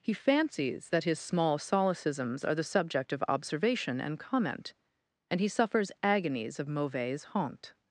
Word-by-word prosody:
He 225 - -1
fancies 275 - +1
that 170 -1 +3
his 165 -3 +1
small 165 -4 +1
solecisms 155 -9 0
are 155 - +2
the 160 - 0
subject 155 -5 0
of 140 - -3
observation 150 - 0
and 155 +1 -5
comment, 260 -2 -2 0.6
and 175 - +1
he 210 - +3
suffers 220 -1 +2
agonies 160 - +1
of 150 - -4
mauvaise 145 -2 -3
honte. - - -4
160 Hz, 150 wpm, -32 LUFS, 140-200 Hz, 0.6 s, that